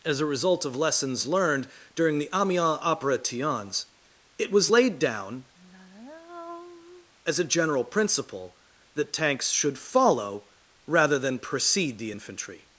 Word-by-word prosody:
"As 150 -3 -1
a 155 - 0
result 160 +4 0
of 135 -4 -6
lessons 140 -4 0
learned 150 -8 0 0.3
during 160 -2 +1
the 145 0 -4
Amiens 180 -5 +1
opera 160 -4 -1
tions, 120 -7 -3 0.5
it - - -3
was 205 0 +4
laid 240 -3 +5
down, 120 +2 -4 1.8
as 165 +1 +1
a 180 - -2
general 160 -7 +2
principle, 205 - -1 0.4
that 150 +1 -4
Tanks 145 -5 +1
should 145 -3 +1
follow 105 - +1 0.4
rather 150 -1 +4
than 130 -2 -3
precede 140 - +1
the 110 -1 -8
Infantry. 105 0 -12
150 Hz, 130 wpm, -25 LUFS, 130-170 Hz, 1.8 s, laid